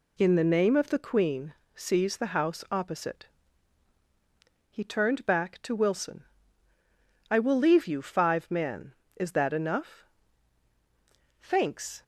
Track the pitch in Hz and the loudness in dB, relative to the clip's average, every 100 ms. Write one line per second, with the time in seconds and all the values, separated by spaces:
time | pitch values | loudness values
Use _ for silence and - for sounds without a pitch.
0 | _ - 190 175 165 165 190 285 285 294 | _ 0 4 4 4 4 4 2 2 -4
1 | - 233 170 135 151 - _ - - 180 | 0 0 0 -2 -10 -16 _ -16 -2 0
2 | 190 - 220 175 156 170 - 196 185 160 | 0 -4 -4 -2 -2 -6 -6 -6 -6 -8
3 | - - - _ _ _ _ _ _ _ | -10 -12 -20 _ _ _ _ _ _ _
4 | _ _ _ _ _ _ _ - 208 - | _ _ _ _ _ _ _ -10 -6 -2
5 | 214 262 - 175 175 - - 220 208 185 | 0 0 0 0 -2 -12 -8 0 0 0
6 | - 165 _ _ _ _ _ _ _ _ | -10 -14 _ _ _ _ _ _ _ _
7 | _ _ _ 226 240 269 302 339 - 143 | _ _ _ 0 2 2 6 4 2 -8
8 | - - 170 165 - 170 151 101 135 _ | -4 0 2 0 -2 -4 -2 -6 -12 _
9 | _ - 180 156 139 151 156 208 330 - | _ -8 -4 0 0 -2 -2 -4 -6 -20
10 | _ _ _ _ _ _ _ _ _ _ | _ _ _ _ _ _ _ _ _ _
11 | _ _ _ _ - 370 190 - - - | _ _ _ _ -2 0 0 -4 -14 -14